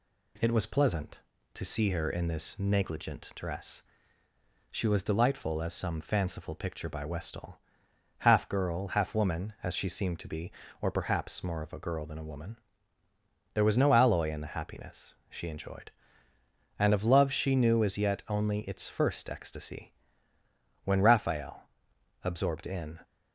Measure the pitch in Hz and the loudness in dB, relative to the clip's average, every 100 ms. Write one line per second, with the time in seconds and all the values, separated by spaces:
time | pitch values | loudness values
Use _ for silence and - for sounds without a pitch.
0 | _ _ _ - 113 117 - - 139 82 | _ _ _ -2 2 2 2 2 2 2
1 | - - _ _ _ - 101 - 104 90 | -4 -14 _ _ _ -2 2 4 2 2
2 | 78 90 85 80 - - 101 101 92 78 | 0 0 -2 0 0 0 0 0 0 -4
3 | - 71 - - 85 76 - - _ _ | -6 -8 -10 -8 -6 -6 -6 -8 _ _
4 | _ _ _ _ _ _ _ - 110 104 | _ _ _ _ _ _ _ -4 2 2
5 | - 104 127 139 82 78 82 - 90 82 | 2 2 2 0 -4 -2 0 0 0 -4
6 | - 104 92 - - 78 92 - 80 73 | -2 0 0 -4 -8 -6 -6 -6 -8 -6
7 | 73 85 - 90 - - _ _ _ _ | -4 -2 -2 -4 -14 -18 _ _ _ _
8 | _ _ 120 110 - 98 90 85 98 104 | _ _ 4 4 2 -2 0 -2 -2 -2
9 | 95 107 101 82 104 - 92 - 95 - | 0 2 2 0 -4 -6 -2 -2 0 0
10 | 95 85 92 80 85 - - - 101 95 | 0 -2 -6 -8 -8 -12 -20 -4 -2 -2
11 | - 98 - - 92 82 78 73 85 82 | 0 -2 0 -4 -2 -4 -6 -8 -4 -4
12 | 78 78 78 71 87 113 _ _ _ _ | -6 -8 -8 -8 -10 -12 _ _ _ _
13 | _ _ _ _ _ 107 107 107 143 117 | _ _ _ _ _ 2 4 4 6 6
14 | 127 90 80 76 76 82 78 - 73 - | 6 4 2 -2 -6 -6 -8 -10 -12 -12
15 | - _ _ - 85 78 - 76 - _ | -14 _ _ -10 -8 -8 -10 -12 -16 _
16 | _ _ _ _ _ _ _ - 104 101 | _ _ _ _ _ _ _ 0 2 4
17 | 110 135 139 - 143 135 117 113 107 - | 6 6 4 0 0 4 4 4 2 2
18 | 104 101 - 104 107 104 104 - - - | 0 0 -2 -2 0 -2 -4 -4 -4 0
19 | 143 - - - - - - - - _ | 0 0 -6 -6 -6 -4 -6 -6 -14 _
20 | _ _ _ _ _ _ _ _ - 98 | _ _ _ _ _ _ _ _ 0 4
21 | 104 117 - 78 69 - _ _ _ _ | 6 6 2 -4 -6 -14 _ _ _ _
22 | _ _ 90 87 92 80 - 95 78 80 | _ _ -4 -2 -2 -2 -6 -6 -6 -10
23 | - _ _ | -18 _ _